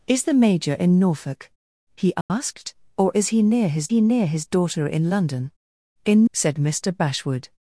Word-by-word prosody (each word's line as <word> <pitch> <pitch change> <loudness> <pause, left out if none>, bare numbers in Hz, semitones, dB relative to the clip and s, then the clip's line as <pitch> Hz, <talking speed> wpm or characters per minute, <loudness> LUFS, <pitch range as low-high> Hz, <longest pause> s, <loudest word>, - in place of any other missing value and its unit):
"Is 255 +1 +2
the 325 - -1
major 190 - +3
in 180 +5 +3
Norfolk?" 155 -7 -2 0.4
he 185 - 0
asked, 220 +10 -5 0.2
"or 195 -2 +2
is 210 -2 +2
he 225 +1 +2
near 215 -2 +2
his 150 0 -3
he 230 +6 +2
near 225 -2 +2
his 155 0 -3
daughter 170 -4 -1
in 160 +2 -1
London?" 145 -9 -2 0.5
"In," 215 +2 +5
Said 155 -3 -1
Mister 150 +6 -1
Bashwood. 140 -7 -4
180 Hz, 170 wpm, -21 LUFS, 150-215 Hz, 0.5 s, In